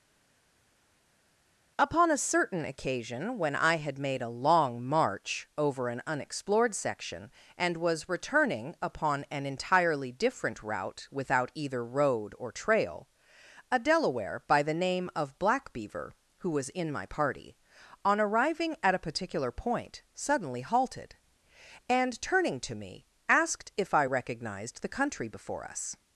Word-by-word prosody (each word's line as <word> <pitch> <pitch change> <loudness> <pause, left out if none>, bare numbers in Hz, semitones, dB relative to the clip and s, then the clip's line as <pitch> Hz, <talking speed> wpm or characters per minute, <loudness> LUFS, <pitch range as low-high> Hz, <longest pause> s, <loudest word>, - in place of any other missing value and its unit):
Upon 345 +1 +5
a 300 - +4
certain 260 - +2
occasion, 130 - -5
when 155 -6 0
I 165 +3 +5
had 140 -3 -6
made 135 -2 -2
a 120 - -4
long 130 0 +4
march 150 +5 0
over 135 -4 0
an 120 +1 -5
unexplored 205 - +1
section, - - -5 0.2
and 175 -1 +1
was 165 -2 0
returning 180 - +1
upon 150 -4 -1
an 140 -2 -5
entirely 140 -1 +2
different 240 - -2
route - - -6
without 125 -2 +1
either 135 -6 -5
road 120 -5 +1
or - - -9
trail, 220 +1 +1 0.6
a 255 - +6
Delaware, 315 +2 +2
by 145 -1 +6
the 155 +1 -1
name 180 +1 0
of 145 -3 -3
"Black 225 +9 +1
Beaver," 110 -5 -9 0.2
who 180 - -4
was 140 -3 -1
in 165 -2 -4
my 125 - -5
party, - - -3 0.5
on 205 +2 +5
arriving 300 +9 +2
at 190 -1 +5
a 180 - -5
particular 160 -6 -3
point, 240 - -5
suddenly 280 - -1
halted, 245 - -1 0.7
and, 255 -1 +2
turning 360 - +2
to 115 -2 -6
me, 95 -3 -14 0.2
asked 310 +7 +4
if 200 -3 -2
I 150 - +6
recognized 120 -5 -4
the 205 - -6
country 280 +1 -1
before - - -10
us. - - -6
160 Hz, 140 wpm, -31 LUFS, 130-225 Hz, 0.7 s, a